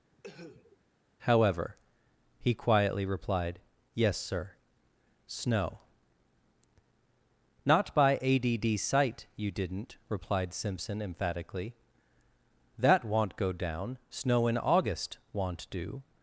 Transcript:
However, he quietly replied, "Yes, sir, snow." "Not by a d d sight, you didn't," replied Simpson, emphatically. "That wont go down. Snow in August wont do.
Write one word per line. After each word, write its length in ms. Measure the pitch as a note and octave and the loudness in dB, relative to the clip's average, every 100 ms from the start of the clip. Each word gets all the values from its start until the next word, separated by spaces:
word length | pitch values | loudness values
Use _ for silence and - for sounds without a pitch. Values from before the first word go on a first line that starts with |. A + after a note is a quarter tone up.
| _ _ G3 E3 D#3+ - _ _ _ _ _ _ | _ _ -20 -16 -18 -18 _ _ _ _ _ _
However, 560 | - A#2 G#2+ F2 - - _ _ _ _ _ _ | 2 4 4 2 -6 -10 _ _ _ _ _ _
he 160 | B2 | -2
quietly 500 | A2+ - G#2+ G2+ G2+ | -2 2 4 4 0
replied, 540 | G2 F#2+ - F#2+ F2 F2 _ _ _ | -2 -4 -2 -2 -2 -6 _ _ _
"Yes, 240 | A#2 A2 - | 0 2 2
sir, 360 | - F#2 F#2 - _ _ _ _ _ _ - | -4 -6 -6 -16 _ _ _ _ _ _ -16
snow." 540 | - B2+ A2 E2+ - _ _ _ _ _ _ _ _ _ _ _ _ _ _ _ _ _ _ | -6 0 0 0 -6 _ _ _ _ _ _ _ _ _ _ _ _ _ _ _ _ _ _
"Not 300 | C#3 E3+ G#3 | 4 4 4
by 240 | D3+ C#3 C#3 | 4 4 4
a 180 | C3 C3 | 4 4
d 180 | B2 A2+ | 4 2
d 200 | A2+ G#2+ | 0 0
sight, 500 | - C3+ C3+ - - | 0 2 0 -2 -16
you 160 | - G#2 | -6 -4
didn't," 460 | F#2 F2+ F#2 A2+ - _ | -2 -4 -4 -8 -16 _
replied 460 | G#2 - G2 F#2 | -8 -2 -2 -2
Simpson, 480 | - G#2+ F#2 - G#2 | -4 -6 -6 -6 -6
emphatically. 760 | G2+ F2 F#2 E2+ E2 F#2+ G#2 - _ _ _ _ _ _ _ _ _ - | -6 -4 -2 -2 -6 -6 -8 -10 _ _ _ _ _ _ _ _ _ 0
"That 260 | B2+ F#3 | 4 4
wont 320 | A2 G#2+ G#2 | 4 0 0
go 160 | - F#2+ | 0 -2
down. 460 | F2 F2 D#2+ G#2 C3 _ | 0 -4 -4 -6 -10 _
Snow 380 | - B2+ A#2+ A#2 | -6 0 2 2
in 100 | A#2 | 0
August 600 | - F3 C3 E2+ - - _ | 2 2 2 -4 -8 -14 _
wont 340 | G#2 F#2 F2 - | -4 -4 -4 -8
do. 340 | F#2+ F#2 A#2 - _ | -6 -6 -8 -14 _